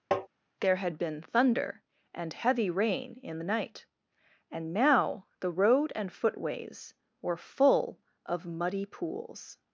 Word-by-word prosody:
There 185 -1 +4
had 180 -4 -3
been 155 -2 -3
thunder 240 +6 +2 0.3
and 165 -2 -5
heavy 240 -1 +2
rain 235 +7 -1
in 160 -8 -7
the 165 - -6
night, 215 +6 -3 0.6
and 165 0 -6
now 245 -3 +4 0.2
the 180 - -1
road 240 - +4
and 205 -4 -3
footways 225 +5 -4 0.3
were 175 -1 -2
full 280 - +3 0.3
of 175 0 -3
muddy 175 +4 -2
pools. 395 - -8
200 Hz, 130 wpm, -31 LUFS, 175-255 Hz, 0.6 s, There